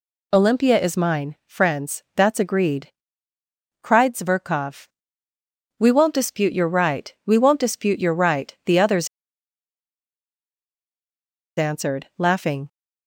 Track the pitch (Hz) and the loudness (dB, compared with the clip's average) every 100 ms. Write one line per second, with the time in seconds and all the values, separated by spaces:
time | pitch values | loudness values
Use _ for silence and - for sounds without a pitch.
0 | _ _ _ 196 202 247 262 226 175 180 | _ _ _ 2 2 2 2 2 0 -2
1 | 170 156 143 151 _ - 185 147 143 - | -2 -2 -6 -12 _ -2 -2 -2 -8 -12
2 | _ - 202 - 185 190 180 139 - _ | _ 0 0 0 -2 0 0 -2 -8 _
3 | _ _ _ _ _ _ _ _ - 220 | _ _ _ _ _ _ _ _ 2 2
4 | 262 247 180 185 - 156 139 - - _ | 2 -2 -4 -4 -2 -6 -6 -12 -20 _
5 | _ _ _ _ _ _ _ _ 233 254 | _ _ _ _ _ _ _ _ 2 4
6 | 320 285 247 - 202 180 170 180 175 139 | 2 0 -6 -2 -2 0 -2 0 -2 -2
7 | - _ - 220 262 294 240 - 208 202 | -10 _ 0 2 4 2 -2 -2 -4 0
8 | 180 165 180 143 - _ - 175 208 190 | -2 0 0 0 -6 _ 0 2 2 0
9 | 160 _ _ _ _ _ _ _ _ _ | -4 _ _ _ _ _ _ _ _ _
10 | _ _ _ _ _ _ _ _ _ _ | _ _ _ _ _ _ _ _ _ _
11 | _ _ _ _ _ - 151 151 156 135 | _ _ _ _ _ -6 -4 -4 -6 -6
12 | - - 175 185 160 139 143 _ _ _ | -10 -4 -2 0 -4 -6 -10 _ _ _